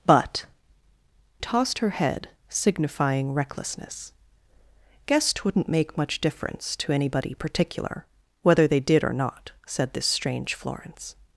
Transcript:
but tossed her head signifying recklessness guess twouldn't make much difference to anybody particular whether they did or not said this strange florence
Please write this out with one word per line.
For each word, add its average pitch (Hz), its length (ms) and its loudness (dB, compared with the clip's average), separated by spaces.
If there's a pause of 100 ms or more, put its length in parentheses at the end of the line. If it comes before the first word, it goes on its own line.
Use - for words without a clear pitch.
but - 400 4 (920)
tossed - 420 0
her 214 120 0
head - 380 -2 (200)
signifying 139 840 0
recklessness - 800 -6 (960)
guess 294 260 2
twouldn't - 360 0
make 160 280 0
much - 240 -2
difference - 560 -4
to - 160 -2
anybody 139 420 0
particular - 720 -4 (380)
whether 165 240 6
they 143 140 2
did 156 220 4
or 123 100 0
not - 400 -6 (140)
said - 260 -2
this - 140 -4
strange - 480 -4
florence - 600 -12 (220)